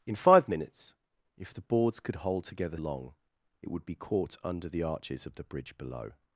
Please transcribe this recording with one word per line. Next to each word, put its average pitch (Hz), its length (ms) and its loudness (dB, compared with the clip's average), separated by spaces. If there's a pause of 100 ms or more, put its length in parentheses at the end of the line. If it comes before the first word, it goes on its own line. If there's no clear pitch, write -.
In 107 80 -2
five 180 340 8
minutes, - 460 -6 (420)
if 92 160 -14
the - 80 -10
boards 117 380 2
could - 180 -6
hold 92 260 0
together 85 360 -6
long, 69 380 -6 (480)
it - 100 -10
would 82 140 -6
be 85 100 -8
caught - 480 -2
under 87 240 -4
the 82 160 -2
arches 78 420 -6
of 73 100 -12
the 73 80 -12
bridge - 340 -10
below. 62 340 -10 (240)